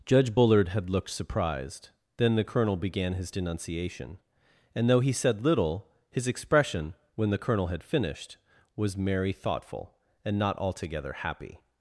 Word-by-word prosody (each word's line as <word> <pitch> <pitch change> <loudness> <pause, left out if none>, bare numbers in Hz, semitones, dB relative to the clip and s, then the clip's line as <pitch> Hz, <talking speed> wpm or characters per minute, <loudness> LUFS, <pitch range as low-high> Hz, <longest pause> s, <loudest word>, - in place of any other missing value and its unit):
Judge 130 -4 +5
Bullard 110 -5 +7
had 95 -2 -3
looked 95 -1 -1
surprised 70 -5 -4 0.3
then 115 -1 +4
the 110 -1 +3
colonel 110 -6 +1
began 90 0 -2
his 90 -1 -6
denunciation; 85 -1 -6 0.6
and 115 +1 +2
though 125 0 +7
he 135 +1 +2
said 115 -3 +1
little, 105 - +2 0.2
his 130 -1 -3
expression, 125 - +2 0.2
when 110 -2 0
the 100 - +1
colonel 100 -7 0
had 85 -3 -6
finished, - - -3 0.4
was 105 -2 -2
merry 95 0 0
thoughtful - - -6 0.3
and 105 -1 -1
not 100 -1 +1
altogether 90 -5 -5
happy. - - -8
100 Hz, 155 wpm, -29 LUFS, 90-115 Hz, 0.6 s, Bullard